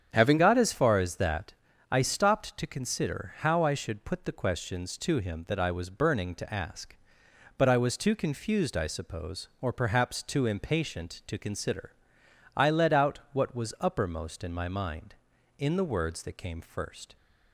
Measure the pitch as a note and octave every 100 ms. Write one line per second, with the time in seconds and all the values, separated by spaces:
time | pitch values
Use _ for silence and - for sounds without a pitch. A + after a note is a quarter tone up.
0 | _ A2 A2+ D#3 F3+ A#3+ A3 - B2 G#2
1 | F2+ - F2 D#2 - _ _ _ _ C3
2 | C3 - G3+ G#3 - - D#3+ C#3 B2 -
3 | A#2+ E2+ F#2 - D3+ E3+ D#3 C#3+ - G#2+
4 | - F3+ - - G2 E2+ - F#2 F2+ -
5 | - D3+ F2+ D#2+ E2+ G2 F2+ F2 F2+ G2+
6 | D#3+ B2+ F2+ E2+ - G#2 E2 - - -
7 | _ _ _ - - - C3 B2 B2 -
8 | G#3 A3 E3 C#3 - G#3+ D3+ E2 D#2 -
9 | F2 E2 D#2+ G2 - _ B2+ - A#2+ B2
10 | B2 - - D3 A#2+ G2+ - D#3+ D#3 -
11 | E2+ - - G2+ G#2 G2+ - F#2 - _
12 | _ _ _ _ - - C#3+ D#3 E3 D3
13 | C#3+ - - C3 B2+ A#2+ A2+ - F#3 -
14 | F#2 D#2+ E2 - F2+ F2 F2 G2 F#2 D#2
15 | - - _ _ _ _ C#3+ F3+ F3+ G2+
16 | D#2+ E2 - - F2+ E2 - - D#2+ -
17 | - - _ _ _